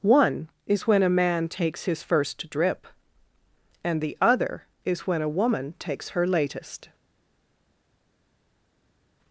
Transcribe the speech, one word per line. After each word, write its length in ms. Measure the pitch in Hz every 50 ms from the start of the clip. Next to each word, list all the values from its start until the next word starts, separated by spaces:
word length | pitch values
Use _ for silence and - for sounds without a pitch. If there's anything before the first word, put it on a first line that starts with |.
One 480 | - 196 240 294 233 151 135 139 160 - _ _ _
is 220 | - 202 196 -
when 160 | - 208 196 196
a 60 | 180
man 380 | 180 180 180 180 175 170 165
takes 380 | 165 - - 175 160 151 - -
his 200 | 190 170 - -
first 460 | - 175 156 147 - - - - 156
drip; 380 | - 143 165 185 - - _ - - _ _ _ _ _ _ _ _ _ _ _ _ _ _ _ _ _ -
and 160 | 175 165 156
the 160 | 151 151 - _
other 420 | 185 214 254 214 147 - - 170 - _ _ _ _
is 200 | 180 180 - -
when 160 | - 175 156
a 60 | 156
woman 460 | 151 151 170 220 247 220 131 135 143 170
takes 320 | _ - 185 143 - - -
her 160 | - 175 175
latest. 640 | 185 185 165 147 139 - - - - - - - - _ _ _ _ _ _ _ _ _ _ _ _ _ _ _ _ _ _ _ _ _ _ _ _ _ _ _ _ _ _ _ _ _ _ _ _ _ _ _ _ _ _ _ _ _ _ _ _